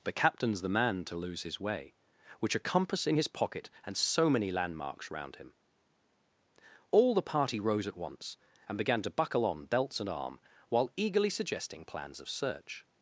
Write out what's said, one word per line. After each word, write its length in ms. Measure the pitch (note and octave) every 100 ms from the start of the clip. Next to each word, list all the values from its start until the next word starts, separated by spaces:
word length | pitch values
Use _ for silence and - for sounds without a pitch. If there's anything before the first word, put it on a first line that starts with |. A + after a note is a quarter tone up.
The 80 | -
captain's 500 | - D#3+ - A#2+ G2
the 80 | F#2
man 360 | G#2 A#2+ F#2
to 100 | E2
lose 280 | F2 F2+ F2
his 160 | E2+ -
way 340 | G2+ F#2+ C#2 _ _ _ - -
which 140 | A2
a 40 | A2
compass 480 | - F#3 F#3 F#3+ D3+
in 100 |
his 120 | D#3 D#3
pocket 420 | - G#2+ - - -
and 100 | -
so 340 | G2 - - E3
many 220 | B2+ G2
landmarks 600 | F2+ F2 D#2+ C#2+ - -
round 240 | D#2 C#2+
him." 180 | - C2 _ _ _ _ _ _ _ _ _ _ _ - - _
All 220 | G3+ B3+
the 80 | G3+
party 380 | - D3+ C#3 G#2+
rose 280 | G#2+ G#2+ G2
at 120 | F2+
once, 400 | D#2+ C#2 - - _ _ -
and 100 | G#2
began 240 | A2 A#2
to 80 | G2
buckle 340 | - D#3+ B2+
on 220 | A2 D#2 D2
belts 340 | A#2+ C3+ -
and 80 | G2+
arm, 320 | D2+ C2 C2+ _ - _
while 220 | A#2 B2+ -
eagerly 340 | G#3+ G3 G#3
suggesting 540 | - F3 F2+ - D#2+
plans 360 | E2 E2+ C#2+ C#2+
of 100 | C#2
search. 560 | - C3+ C#2+ - - _ _